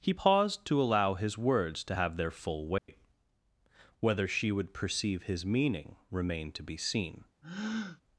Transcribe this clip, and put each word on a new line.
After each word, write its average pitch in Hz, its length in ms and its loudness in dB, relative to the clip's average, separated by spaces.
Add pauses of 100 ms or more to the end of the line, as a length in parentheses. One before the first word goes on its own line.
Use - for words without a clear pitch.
He 190 140 2
paused 196 540 4
to 143 140 2
allow 104 340 4
his 104 220 -4
words 107 460 0
to 92 140 -4
have 87 240 0
their 82 140 0
full 78 360 -6
weight. 92 300 -4 (1040)
Whether 101 260 2
she 107 240 -2
would 98 220 -2
perceive 98 500 -2
his 87 220 -4
meaning 113 500 0 (160)
remained 85 440 -2
to - 80 -12
be 78 120 -8
seen. - 480 -4 (960)